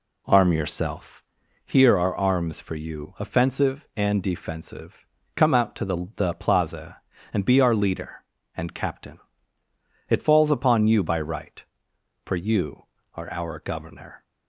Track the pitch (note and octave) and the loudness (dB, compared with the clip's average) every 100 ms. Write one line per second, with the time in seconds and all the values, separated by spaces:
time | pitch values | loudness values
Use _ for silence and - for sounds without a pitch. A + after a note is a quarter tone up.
0 | _ _ - G2 F2+ D#2+ D2+ - D#2 D2+ | _ _ 4 4 6 2 -2 -4 -4 -6
1 | - - _ _ _ _ _ C#3 C3 F#2+ | -14 -20 _ _ _ _ _ 4 6 6
2 | F2+ F2+ G2 F#2 E2 D#2+ - D#2 D#2+ D2+ | 2 0 0 0 -2 -6 -8 -8 -6 -8
3 | D2+ - - B2 C3 B2+ C#3 C#3+ _ - | -10 -10 -2 2 0 2 0 -2 _ -4
4 | G#2 G#2 F#2 F2 - E2 - D#2+ E2 _ | 0 0 -2 -4 -6 -8 -10 -14 -14 _
5 | _ _ _ - D#3+ C3 A#2 - G2 F2 | _ _ _ 0 2 2 0 -6 -4 -4
6 | F2+ - F#2 E2 - F#2+ E2 D#2+ E2 - | -4 -4 -4 -2 0 2 0 -6 -14 -18
7 | _ _ - G#2 F#2+ C3 B2+ A2 G2+ F2+ | _ _ -6 -4 2 4 4 2 0 -2
8 | - - _ _ _ - F2 - F2+ - | -8 -16 _ _ _ -8 -8 -4 -6 -6
9 | - E2 _ _ _ _ _ _ _ _ | -16 -18 _ _ _ _ _ _ _ _
10 | _ A2+ - D#3 D3+ C#3 C3 A#2 G#2+ A2 | _ 0 4 4 4 2 2 2 4 2
11 | E2+ E2 D#2 D2+ - - _ _ _ _ | 0 -2 -4 -8 -10 -20 _ _ _ _
12 | _ _ - F2+ G2+ G#2+ D2+ - _ _ | _ _ -6 -4 0 -2 -2 -8 _ _
13 | _ - E2+ F2 E2+ D#2+ - D#2+ D#2 E2+ | _ -14 -10 -8 -8 -8 -8 -8 -10 -18
14 | F2 - _ _ | -20 -20 _ _